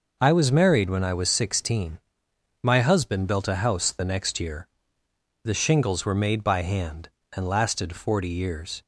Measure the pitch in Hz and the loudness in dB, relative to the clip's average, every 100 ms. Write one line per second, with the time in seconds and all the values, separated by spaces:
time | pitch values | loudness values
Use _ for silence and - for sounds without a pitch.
0 | _ _ 135 170 139 143 185 139 95 92 | _ _ 4 4 4 4 6 4 2 0
1 | 92 90 90 - 117 - - 113 85 80 | 0 -2 -2 -2 -2 -4 -2 -4 -4 -10
2 | _ _ _ _ _ _ 120 127 123 190 | _ _ _ _ _ _ 2 4 4 2
3 | 131 98 95 101 95 92 117 90 - - | 2 -2 0 0 0 -2 0 0 -2 -2
4 | 90 95 - - 82 76 - _ _ _ | -4 -2 -4 -6 -6 -8 -14 _ _ _
5 | _ _ _ _ 113 101 - 156 107 90 | _ _ _ _ -4 -2 2 2 2 -2
6 | 107 98 104 110 104 92 87 98 82 78 | 0 0 0 0 0 0 0 -4 -4 -10
7 | 80 _ _ - 92 101 113 - 92 85 | -18 _ _ -6 -2 0 0 -2 -6 -6
8 | - 104 92 87 92 78 85 - | -4 -2 -2 -4 -4 -6 -10 -14